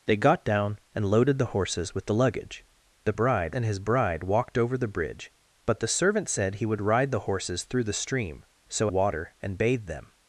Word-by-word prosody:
They 110 - +4
got 160 - +5
down 105 -2 0 0.2
and 110 - -1
loaded 120 +8 +4
the 125 -3 +1
horses 90 -4 -2
with 95 - -6
the 105 - 0
luggage. 125 +2 0 0.4
The 110 - +2
bride 115 +6 +1
and 125 -2 -1
his 105 -3 -2
bride 105 -6 +1
walked 110 +6 0
over 120 +2 +2
the 125 -2 -2
bridge, 100 -3 -6 0.3
but - - +1
the 115 - -1
servant 200 - +3
said 100 -2 0
he 115 - -3
would 110 -1 -2
ride 115 +7 +3
the 105 - 0
horses 90 -2 -3
through 125 +5 -1
the 105 - -3
stream 115 - -3 0.2
so 110 -1 +1
water 100 0 0
and 95 -1 -6
bathe 115 -1 +1
them. 80 -2 -11
110 Hz, 210 wpm, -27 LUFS, 100-125 Hz, 0.4 s, got